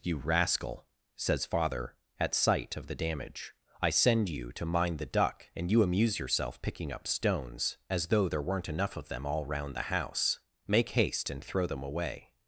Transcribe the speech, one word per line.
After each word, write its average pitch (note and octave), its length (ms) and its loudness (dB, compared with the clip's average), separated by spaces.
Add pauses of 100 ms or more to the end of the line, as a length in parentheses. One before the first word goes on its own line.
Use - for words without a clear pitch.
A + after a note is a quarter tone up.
"You E2+ 140 0
rascal!" D#2 680 0 (320)
says - 280 0
father, D#2 500 -2 (240)
at E2 160 0
sight D#2+ 420 0
of D2 100 -8
the - 80 -4
damage. D#2 580 -4 (280)
"I E2+ 100 4
send A2+ 380 4
you B1 240 -6
to - 120 -6
mind E2+ 340 0
the D2+ 80 -4
duck - 480 0
and F2 160 -2
you A2+ 120 8
amuse F#2+ 360 4
yourself B1+ 420 -4
picking - 320 -4
up - 140 -8
stones, C2 680 -2 (120)
as F2 180 0
though G2+ 220 4
there D2+ 140 0
weren't F2+ 260 -2
enough F2 280 -2
of D2+ 120 -8
them C2 180 -4
all D2+ 180 -2
round C#2+ 300 -4
the A#1 80 -4
house! - 560 -2 (280)
Make A2+ 240 4
haste - 400 0
and C#2 120 -6
throw F2+ 240 0
them C#2 160 -4
away!" C#2+ 500 -4 (160)